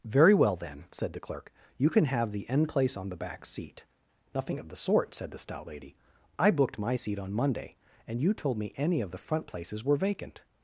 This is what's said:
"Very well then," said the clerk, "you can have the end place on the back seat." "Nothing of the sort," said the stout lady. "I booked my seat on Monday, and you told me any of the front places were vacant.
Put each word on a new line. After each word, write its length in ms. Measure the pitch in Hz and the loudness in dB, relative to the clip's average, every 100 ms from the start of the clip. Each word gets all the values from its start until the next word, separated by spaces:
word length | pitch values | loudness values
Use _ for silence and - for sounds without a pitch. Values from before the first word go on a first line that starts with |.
"Very 280 | 113 120 175 | 2 8 8
well 220 | 202 117 | 8 6
then," 300 | 90 80 71 82 | 4 -6 -10 -12
said 220 | - 95 | -6 -6
the 80 | - | -6
clerk, 320 | - 73 - _ - _ | -8 -10 -12 _ -20 _
"you 140 | 147 | 4
can 160 | 220 147 | 4 4
have 260 | 127 113 | 2 0
the 160 | 101 104 | -2 0
end 220 | 135 156 | 0 2
place 260 | - 131 98 | 2 0 0
on 140 | 95 | -6
the 100 | 87 | -6
back 240 | 90 78 | -8 -8
seat." 400 | - - 82 - - _ _ _ _ | -2 -2 -2 -14 -20 _ _ _ _
"Nothing 240 | 135 135 156 | -6 -4 -6
of 120 | 78 | -6
the 60 | - | -6
sort," 380 | - 196 - | 2 2 0
said 160 | - 82 | -8 -8
the 80 | - | -8
stout 300 | - 73 71 | -8 -8 -8
lady. 300 | 76 71 _ _ _ _ - | -12 -14 _ _ _ _ 0
"I 140 | 165 | 2
booked 260 | 151 131 - | 4 0 0
my 180 | 104 | -2
seat 240 | 127 - 98 | 0 -2 -4
on 140 | 95 | -4
Monday, 460 | 104 139 113 - _ _ _ | 0 0 -2 -8 _ _ _
and 140 | - 117 | -8 -2
you 140 | 160 | 0
told 240 | 214 143 113 | 0 -2 -2
me 160 | 104 | -4
any 240 | - 151 160 | -2 0 0
of 120 | 98 | -2
the 60 | 90 | -8
front 300 | - 156 156 | -4 -4 -4
places 380 | 87 85 107 | -8 -6 -4
were 100 | 120 | 0
vacant. 480 | 143 190 202 78 - _ _ | 0 0 -2 -10 -14 _ _